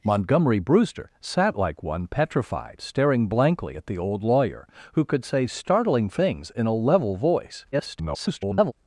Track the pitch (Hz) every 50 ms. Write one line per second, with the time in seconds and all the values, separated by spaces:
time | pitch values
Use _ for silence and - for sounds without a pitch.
0 | _ 104 104 104 95 87 139 170 170 131 113 101 85 - 151 214 233 - - -
1 | - - _ _ - - - 180 185 214 - 104 95 85 - - - 78 78 85
2 | 87 - - - 156 - - 143 120 - - 76 - - - - - - - -
3 | 135 147 135 120 113 95 113 117 135 156 175 - - 78 69 90 - - 101 87
4 | 87 98 101 98 104 113 123 139 135 98 - - - _ _ - - - _ 160
5 | 151 - - 135 - - - 135 127 120 - - - - 180 220 240 220 147 120
6 | 107 95 - - 185 185 110 78 80 - - - 113 113 113 113 113 127 170 196
7 | 131 104 95 92 117 165 175 127 - - - - - _ - 143 - - - -
8 | 82 80 - - - - 151 - - 98 - 196 214 151 - _ _